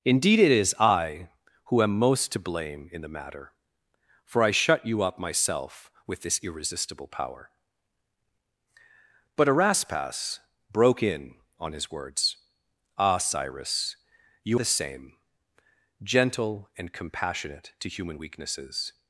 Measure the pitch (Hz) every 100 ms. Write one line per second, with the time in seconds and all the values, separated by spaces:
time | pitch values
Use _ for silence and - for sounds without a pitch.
0 | 135 127 180 226 180 117 95 - 110 90
1 | 82 78 87 _ _ _ - 120 107 101
2 | 123 131 - 107 90 85 78 73 71 85
3 | 78 76 71 71 69 _ _ _ _ _
4 | _ _ _ 120 110 101 - 160 113 110
5 | 92 - 87 78 - 78 67 - - _
6 | - 90 - - 92 80 76 85 - 73
7 | 69 - 65 62 62 _ _ _ _ _
8 | _ _ _ _ _ _ _ _ _ _
9 | _ _ _ - 143 139 196 196 - 76
10 | 67 - - - _ _ _ 107 123 123
11 | 107 76 65 - _ _ 82 76 - 78
12 | 67 - - - _ _ _ _ _ -
13 | 98 92 - 76 67 67 67 - - -
14 | _ _ _ _ 107 117 120 - 71 65
15 | 65 _ _ _ _ _ _ _ _ _
16 | 98 123 127 - 110 104 98 - 87 -
17 | 85 - 92 85 78 73 - _ 95 -
18 | 85 73 78 - 76 - 67 - - _